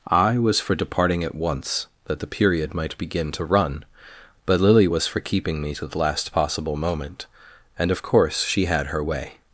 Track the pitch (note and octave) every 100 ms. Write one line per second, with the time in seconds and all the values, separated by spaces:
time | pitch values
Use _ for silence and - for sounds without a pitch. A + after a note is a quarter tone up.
0 | - F2 A2 A#2+ A2+ G2+ - F2+ - -
1 | F2+ F2 E2 D2+ E2 C#2 - - - _
2 | - D2+ - - G2+ E2+ D#2 E2 D#2 -
3 | E2+ E2+ D#2 - E2 G2 D#2+ C#2 - _
4 | - - - _ - F2+ F#2+ A2+ F#2 E2
5 | - - - G2 - D#2 D2 D2 - D#2+
6 | D#2 D2+ - - D2+ - D#2 D2+ E2 E2
7 | C2 - - _ - - _ - F2+ F2+
8 | - A#2 D#2+ - - - F2 D#2+ C#2+ D#2+
9 | D2+ C#2+ - - _